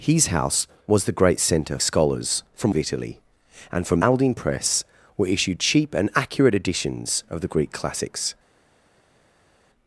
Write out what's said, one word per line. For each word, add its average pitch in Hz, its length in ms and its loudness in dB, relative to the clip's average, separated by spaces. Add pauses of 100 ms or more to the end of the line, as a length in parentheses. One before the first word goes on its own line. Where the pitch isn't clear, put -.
His 156 260 4
house 71 380 0 (220)
was 104 160 4
the - 80 -2
great 90 280 4
centre 76 420 0
scholars 69 640 0 (100)
from 101 220 0
of 92 80 2
Italy, 62 420 -4 (540)
and 87 120 -2
from 85 180 2
Aldine 127 320 2
Press - 520 -4 (320)
were 95 100 2
issued 95 320 0
cheap 151 340 0
and 90 220 0
accurate 135 380 2
editions 71 760 -4
of 85 140 -8
the 92 60 -6
Greek 76 260 -2
classics. - 600 -8 (1500)